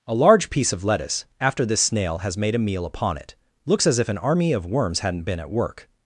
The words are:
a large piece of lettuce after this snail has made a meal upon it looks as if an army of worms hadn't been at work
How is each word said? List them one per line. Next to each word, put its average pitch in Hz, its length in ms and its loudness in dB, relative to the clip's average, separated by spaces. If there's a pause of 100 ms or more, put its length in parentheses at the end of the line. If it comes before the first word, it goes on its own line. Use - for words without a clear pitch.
a 117 80 -2
large 175 340 6
piece - 240 0
of 92 100 -6
lettuce 101 420 -2 (140)
after 135 260 0
this 107 140 0
snail 90 400 0
has 92 180 -6
made 107 180 0
a 120 40 0
meal 98 260 -2
upon 85 320 -4
it - 180 -18 (300)
looks 196 200 2
as 131 140 4
if 117 100 0
an 101 80 -2
army 165 340 0
of 101 140 -2
worms 98 340 -2
hadn't 87 240 -2
been 87 160 -4
at 78 120 -10
work - 380 -4 (160)